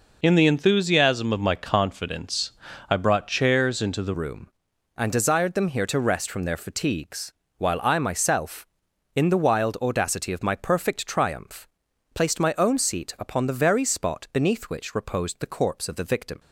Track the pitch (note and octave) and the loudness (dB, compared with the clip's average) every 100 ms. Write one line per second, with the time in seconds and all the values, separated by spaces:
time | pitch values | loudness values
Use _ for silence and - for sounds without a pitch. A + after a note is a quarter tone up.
0 | _ _ E3 F3 D#3 D3 F#3+ G3+ F3 E3 | _ _ 4 6 6 6 4 2 2 4
1 | C#3 B2 A2+ G#2 G2 F2+ - G#2 G2 - | 4 4 0 2 2 0 2 2 2 -2
2 | E2+ E2 F2 - - _ - - - G2+ | -8 -6 -6 -6 -6 _ -20 -20 -2 0
3 | G#2 G#2 - - B2+ C3 C3 A#2+ G2+ G2 | 2 2 0 0 2 2 0 -2 -4 -2
4 | F#2+ F2 D2+ A1 - _ _ _ _ - | -4 -4 -6 -8 -18 _ _ _ _ -6
5 | A2 A#2+ A2+ D#3+ F3+ F#3 F#3+ C3 G2 C#3+ | -2 0 2 2 0 -2 -2 -2 -2 0
6 | A#2 F2+ - G2 F2 E2 - - D#3 F2 | 0 0 -2 -4 -4 -4 -6 -4 -2 -2
7 | C#2+ - - _ _ _ F#2 E2+ B2 D#3+ | -6 -12 -12 _ _ _ -2 0 0 0
8 | A#2+ E2+ - C3 D#2 - - _ _ _ | -2 -2 0 0 -2 -14 -20 _ _ _
9 | _ - E3 F#3 D3 A2 A2 - B2 A#2+ | _ 0 2 4 4 4 0 0 -2 0
10 | F2+ G2 - F2+ G2+ G2 - F3 - - | 0 -2 -4 -2 -2 -2 0 0 0 -4
11 | - - A#2 D2 - - - _ _ _ | -4 0 0 -2 -12 -20 -20 _ _ _
12 | _ - E3 - D#3+ - G3+ C4+ - F2+ | _ -2 -2 2 0 2 2 2 -2 -4
13 | - - - B2+ B2+ B2+ D#3 G#3+ C4+ - | -8 -12 -4 -2 -2 2 2 2 0 -2
14 | F2+ D#2 - C3+ D3+ A#3 - D#2+ - G#2+ | -2 -4 -4 0 0 0 -6 -10 -6 -8
15 | - F#2+ F2 - - - G#2+ - - E2 | -4 -4 -4 -6 -10 -2 -2 -2 -8 -6
16 | F2 - - - _ | -2 -2 -4 -14 _